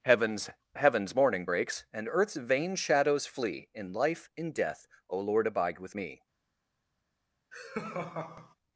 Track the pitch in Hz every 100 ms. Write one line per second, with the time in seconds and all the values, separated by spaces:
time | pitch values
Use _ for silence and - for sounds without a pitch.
0 | 131 117 110 107 - - _ - 143 117
1 | 98 - 135 95 90 87 123 - - 113
2 | 110 160 208 156 120 131 175 190 - 147
3 | 143 147 - - 113 69 - 110 95 95
4 | 147 165 - - 165 117 82 - - -
5 | _ 92 101 107 110 101 87 85 92 104
6 | 90 65 _ _ _ _ _ _ _ _
7 | _ _ _ _ _ - - 214 - 180
8 | 165 165 156 - - _ _